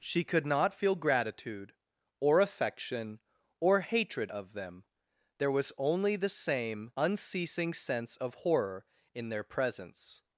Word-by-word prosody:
She 170 - 0
could 165 -3 +1
not 150 +8 +3
feel 195 0 +1
gratitude, 115 - -1 0.5
or 145 +6 +6
affection, 115 - -3 0.4
or 195 +4 +5
hatred 230 +3 -1
of 100 -1 -10
them. 95 -2 -11 0.5
There 140 0 +2
was 140 0 0
only 180 +9 +1
the 200 0 -1
same 115 - -1
unceasing 170 +1 +1
sense 120 -7 +1
of 125 -1 -6
horror 110 - 0 0.3
in 120 -1 -8
their 105 -1 -4
presence. - - -5
140 Hz, 135 wpm, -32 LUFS, 110-175 Hz, 0.5 s, or